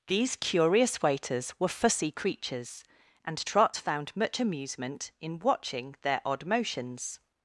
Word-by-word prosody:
These 225 +8 +2
curious 195 +8 +4
waiters 135 -4 0
were 185 - +3
fussy 200 -6 +2
creatures, 130 - -5 0.4
and - - -4
Trot - - +5
found 145 +2 -3
much 220 +4 0
amusement 140 - -4
in 165 +1 -8
watching 140 - -1
their 140 -1 +1
odd 135 +3 -3
motions. 135 - -2
155 Hz, 130 wpm, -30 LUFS, 135-205 Hz, 0.4 s, Trot